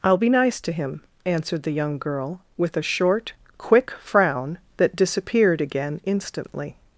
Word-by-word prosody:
I'll 190 -1 +5
be 230 +5 +2
nice 255 -1 +4
to 170 - -4
him," 150 -3 -6 0.2
answered 170 -1 -2
the 150 0 -4
young 150 -1 -2
girl, 145 +5 -5 0.2
with 175 -1 -2
a 160 - 0
short, 185 +7 +1 0.3
quick 240 +4 +4
frown 165 -5 +1 0.2
that - - +3
disappeared 190 -1 +2
again 145 +3 -4
instantly. 195 0 -5
175 Hz, 155 wpm, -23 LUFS, 150-195 Hz, 0.3 s, I'll